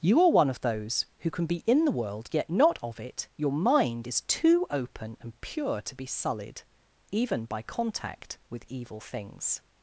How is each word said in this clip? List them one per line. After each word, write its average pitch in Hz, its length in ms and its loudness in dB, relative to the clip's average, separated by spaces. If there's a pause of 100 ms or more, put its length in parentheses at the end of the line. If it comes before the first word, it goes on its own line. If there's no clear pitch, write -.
You 208 180 6
are 359 100 8
one 165 180 6
of 131 120 -4
those 110 440 -2 (140)
who 165 100 -2
can 170 160 -2
be 165 220 -4
in 285 180 6
the 302 60 4
world 113 400 -4
yet - 180 0
not 269 320 4
of 120 180 -8
it; - 280 -8 (100)
your 147 140 2
mind 151 560 2
is 120 160 -4
too 339 500 2
open 120 500 -4
and 117 200 -10
pure 165 400 -4
to - 140 -12
be 131 120 -10
sullied, - 560 -6 (480)
even 202 340 0
by 113 180 -6
contact - 760 -6 (120)
with 120 200 -8
evil 120 320 -10
things. - 600 -8 (220)